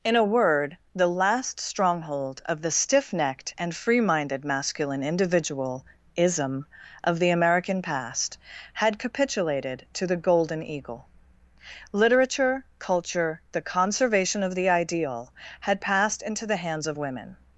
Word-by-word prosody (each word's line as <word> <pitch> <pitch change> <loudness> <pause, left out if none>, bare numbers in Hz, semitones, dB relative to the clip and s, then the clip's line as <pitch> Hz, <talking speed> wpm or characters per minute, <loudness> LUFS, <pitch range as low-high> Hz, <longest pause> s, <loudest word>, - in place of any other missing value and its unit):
In 225 +1 +3
a 230 - +6
word, 165 -9 +3 0.2
the 180 -1 +4
last 195 +8 +1
stronghold 155 -8 -2
of 165 -1 -3
the 165 - -1
stiff 275 - +3
necked 140 -6 -2
and 170 -1 -5
free 235 +7 +3
minded 150 - 0
masculine 140 0 -2
individual 150 -6 -1 0.3
ism 145 -6 +1 0.4
of 170 -1 +1
the 180 0 +4
American 175 +2 +3
past 135 -8 -3 0.3
had 215 0 +1
capitulated 185 - -2
to 185 - -3
the 185 0 0
golden 165 -2 +2
eagle: 130 -6 -11 0.8
literature, 255 +4 +4
culture, 170 -3 -1
the 170 - -3
conservation 200 +2 +2
of 185 -1 -2
the 185 0 +2
ideal 160 -8 -1 0.3
had 200 0 0
passed 200 +2 +1
into 215 +1 -5
the 215 -1 +1
hands 160 -3 -4
of 155 -1 -4
women. 135 -6 -8
175 Hz, 135 wpm, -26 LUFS, 150-200 Hz, 0.8 s, a